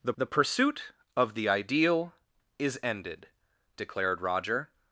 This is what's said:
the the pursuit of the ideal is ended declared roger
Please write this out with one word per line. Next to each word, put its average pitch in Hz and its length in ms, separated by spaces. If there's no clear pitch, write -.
the 123 140
the 127 100
pursuit - 680
of 117 180
the 107 140
ideal 156 640
is 135 240
ended 98 460
declared 92 440
roger 98 520